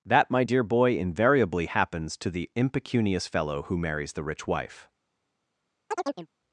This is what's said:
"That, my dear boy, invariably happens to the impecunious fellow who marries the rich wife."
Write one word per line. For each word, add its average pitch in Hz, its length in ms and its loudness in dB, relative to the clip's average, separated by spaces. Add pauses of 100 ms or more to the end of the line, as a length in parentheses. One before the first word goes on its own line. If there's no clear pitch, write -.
"That, 120 240 4
my 127 140 2
dear 123 220 2
boy, 117 340 2
invariably 92 680 2
happens 82 520 -2
to - 120 -4
the 85 260 -6
impecunious 117 720 -2
fellow 73 360 -4
who 92 140 -4
marries 76 360 -4
the 80 100 -8
rich 76 220 -8
wife." 71 420 -6 (1600)